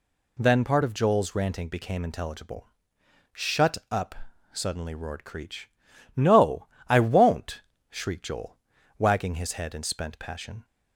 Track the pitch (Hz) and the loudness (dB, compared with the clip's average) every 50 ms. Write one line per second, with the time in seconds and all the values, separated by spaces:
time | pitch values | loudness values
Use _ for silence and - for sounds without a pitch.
0 | _ _ _ _ _ _ _ - 117 123 123 123 120 120 139 143 143 123 107 - | _ _ _ _ _ _ _ 2 4 4 4 4 4 2 2 2 0 0 -2 0
1 | 113 107 107 104 98 - - 101 98 95 92 - 87 82 90 87 - - 95 90 | 2 4 4 2 0 0 -2 -2 -2 -2 -2 -4 -6 -6 -8 -10 -8 -6 -6 -4
2 | 87 82 80 - 87 80 78 - 85 - - 53 - _ _ _ _ _ _ _ | -4 -6 -6 -6 -6 -8 -8 -12 -12 -12 -12 -14 -14 _ _ _ _ _ _ _
3 | _ _ _ _ _ _ _ - - - - - 151 165 - - _ _ 117 104 | _ _ _ _ _ _ _ -8 -6 -4 2 2 2 2 2 -4 _ _ -4 -4
4 | 92 _ - - - - _ _ _ _ _ - - 95 87 87 85 82 80 78 | -4 _ -8 -12 -12 -12 _ _ _ _ _ -6 -6 -6 -6 -6 -8 -8 -8 -8
5 | 80 78 76 73 _ - - 82 76 - - - - _ _ _ _ _ _ - | -8 -8 -10 -10 _ -12 -12 -12 -12 -12 -14 -16 -16 _ _ _ _ _ _ -20
6 | - _ _ 131 131 170 214 220 120 78 64 - - _ _ _ - - 123 123 | -20 _ _ 2 4 6 8 8 6 6 2 -8 -10 _ _ _ -2 4 4 4
7 | 113 113 123 180 240 240 - - - - - - _ _ _ _ _ _ - - | 4 6 6 6 6 6 4 0 -6 -14 -16 -16 _ _ _ _ _ _ -12 -8
8 | - 104 87 80 - - 71 57 - - _ _ _ _ _ _ _ _ _ _ | -6 -6 -6 -6 -8 -8 -8 -8 -8 -14 _ _ _ _ _ _ _ _ _ _
9 | 104 104 104 98 - 92 85 80 87 - - - 85 80 - 78 76 - - - | 2 2 4 2 0 -4 -4 -4 -6 -6 -6 -6 -8 -8 -8 -8 -8 -8 -6 -6
10 | 82 78 78 _ - - 82 - - - 107 113 - _ _ _ _ _ _ | -8 -10 -10 _ -12 -12 -12 -12 -12 -14 -14 -16 -16 _ _ _ _ _ _